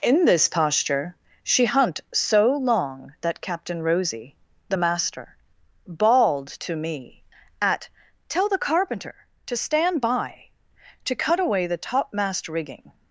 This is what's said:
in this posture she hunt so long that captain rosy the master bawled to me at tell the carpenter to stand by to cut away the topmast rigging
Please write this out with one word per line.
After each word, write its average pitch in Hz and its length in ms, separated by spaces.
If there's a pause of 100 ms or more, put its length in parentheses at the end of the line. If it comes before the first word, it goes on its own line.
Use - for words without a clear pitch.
in 285 240
this 180 220
posture 151 680 (280)
she - 220
hunt 226 340 (120)
so 214 460
long 147 640
that 170 200
captain 170 420
rosy 165 520 (340)
the 190 80
master 175 600 (520)
bawled 185 600 (120)
to 165 160
me 156 460 (400)
at 190 260 (400)
tell 392 200
the 403 100
carpenter 311 560 (320)
to 240 100
stand 320 440
by 226 480 (560)
to 254 100
cut 339 240
away 208 280
the 170 120
topmast 202 680
rigging 156 460 (180)